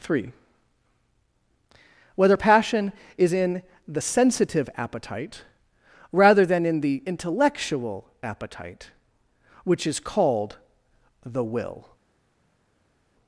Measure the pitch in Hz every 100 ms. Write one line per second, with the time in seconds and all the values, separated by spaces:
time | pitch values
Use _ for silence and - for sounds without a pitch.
0 | - 151 120 - _ _ _ _ _ _
1 | _ _ _ _ _ _ _ _ _ _
2 | _ - 190 196 214 214 214 220 202 -
3 | - - 180 185 180 180 _ _ - 151
4 | - - 262 - 214 160 123 - 117 120
5 | - 104 175 - - _ _ _ _ _
6 | - 170 196 202 175 180 170 160 143 135
7 | 135 175 175 190 285 285 - 143 117 98
8 | _ _ 113 101 110 - 87 - - _
9 | _ _ _ _ _ - - 170 165 139
10 | - - 165 110 107 - _ _ _ _
11 | _ _ 127 123 113 117 98 - - _
12 | _ _ _ _ _ _ _ _ _ _
13 | _ _